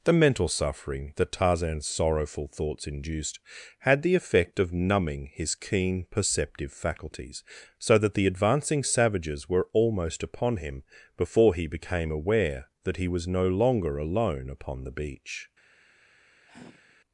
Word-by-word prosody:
The 170 - +5
mental 140 - +5
suffering 70 -1 -3
that - - 0
Tarzan's 85 -4 0
sorrowful 75 -2 -1
thoughts 75 +1 -6
induced 75 +1 -6 0.4
had 135 +2 +5
the 175 +3 +4
effect 90 - +2
of 90 -3 +1
numbing 85 -7 0
his 80 -1 -2
keen, 95 -2 -2
perceptive - - -1
faculties, - - -8 0.3
so 110 - +6
that 105 -2 0
the 100 - +3
advancing 140 - +2
savages 90 - +1
were 90 0 +1
almost 105 -8 +1
upon 120 -1 -2
him 70 -5 -10 0.3
before 115 -2 +5
he 85 -1 -4
became 85 +1 -4
aware 75 - 0
that - - -3
he 90 - -2
was 90 -1 -3
no 90 0 +1
longer 95 - +2
alone 80 - -2
upon 70 -1 -10
the 65 - -10
beach. 70 -1 -9
90 Hz, 135 wpm, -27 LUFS, 75-105 Hz, 0.4 s, so